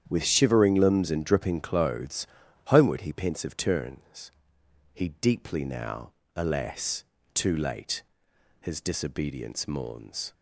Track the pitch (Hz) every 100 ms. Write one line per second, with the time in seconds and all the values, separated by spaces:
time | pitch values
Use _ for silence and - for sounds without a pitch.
0 | - 87 - - 131 113 101 98 95 98
1 | 85 78 76 98 95 85 - 87 78 58
2 | 65 - - - _ _ - 139 123 65
3 | 73 - 90 78 69 - 110 85 62 65
4 | _ - - _ _ _ _ _ _ -
5 | 90 71 120 120 - 85 67 62 55 53
6 | 60 _ _ - 85 73 58 - - -
7 | _ _ _ - 98 80 71 55 - -
8 | _ _ _ _ _ _ - 78 - 85
9 | 73 71 73 67 57 - - 73 58 57
10 | 52 - - _